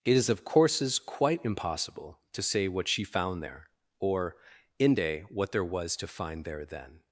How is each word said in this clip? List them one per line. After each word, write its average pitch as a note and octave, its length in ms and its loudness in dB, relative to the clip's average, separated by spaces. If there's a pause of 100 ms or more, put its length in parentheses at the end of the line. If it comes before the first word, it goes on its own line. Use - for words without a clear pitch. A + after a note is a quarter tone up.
It B2+ 140 6
is B2 120 4
of A2 140 0
courses D#3 540 4
quite - 480 -2
impossible E2 720 -4 (120)
to - 100 -8
say G2 260 0
what F2+ 200 -2
she - 160 -2
found F2+ 400 -2
there C2+ 260 -10 (320)
or F#2 380 -2 (400)
inde F#2 520 2
what G2 220 -2
there G2 140 0
was F2 320 -4
to - 100 -8
find D#2+ 380 -8
there D2+ 200 -8
then. D2+ 340 -14 (120)